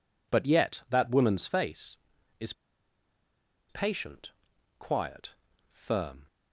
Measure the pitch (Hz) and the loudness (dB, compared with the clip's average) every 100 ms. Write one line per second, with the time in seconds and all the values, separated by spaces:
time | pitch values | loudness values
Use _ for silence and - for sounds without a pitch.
0 | _ _ _ 117 135 160 - - - 127 | _ _ _ 0 4 4 2 -4 0 0
1 | 120 131 120 98 - 185 117 - - - | 4 4 4 2 0 -2 -2 -6 -16 -18
2 | _ _ _ _ 110 - _ _ _ _ | _ _ _ _ -12 -12 _ _ _ _
3 | _ _ _ _ _ _ _ - 208 196 | _ _ _ _ _ _ _ -4 -2 -2
4 | - 71 - _ _ _ _ _ - 135 | -8 -14 -20 _ _ _ _ _ -2 -2
5 | 78 - - _ _ _ _ _ - 107 | -2 -8 -20 _ _ _ _ _ -2 -2
6 | 76 67 67 _ _ | -2 -10 -20 _ _